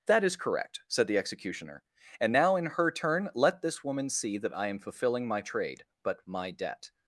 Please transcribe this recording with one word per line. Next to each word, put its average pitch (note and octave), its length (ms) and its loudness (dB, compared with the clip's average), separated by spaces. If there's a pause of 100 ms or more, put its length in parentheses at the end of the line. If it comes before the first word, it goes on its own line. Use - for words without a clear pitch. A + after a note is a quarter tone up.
"That G#3+ 160 6
is F#3 120 2
correct," - 520 -4
said A2+ 200 2
the G#2 100 2
executioner; E2 680 -6 (360)
"and A2+ 140 2
now E3 240 6
in F3 100 -2
her E3 260 2
turn, E3+ 440 -2
let E3 260 4
this E3 220 -4
woman C#3 260 -4
see G#2 280 -2
that G#2 180 -4
I G2+ 120 -2
am G2+ 120 -4
fulfilling B2 480 -2
my G#2 140 0
trade, E2+ 440 -6 (180)
but F#2+ 220 -2
my F#2 260 -6
debt." - 400 -8 (160)